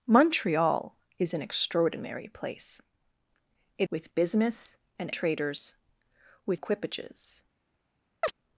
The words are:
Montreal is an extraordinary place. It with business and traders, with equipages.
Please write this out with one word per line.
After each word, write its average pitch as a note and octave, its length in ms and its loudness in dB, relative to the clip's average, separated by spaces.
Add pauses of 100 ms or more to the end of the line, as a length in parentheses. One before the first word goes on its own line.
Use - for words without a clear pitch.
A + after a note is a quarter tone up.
Montreal F#3 880 4 (220)
is F3 140 0
an D3+ 100 -4
extraordinary - 840 -2
place. - 540 -8 (960)
It F#3+ 120 0
with D#3+ 260 -10
business G#3+ 640 0 (200)
and F3 140 -8
traders, D3+ 680 -4 (720)
with F3+ 140 -2
equipages. - 880 -4 (1160)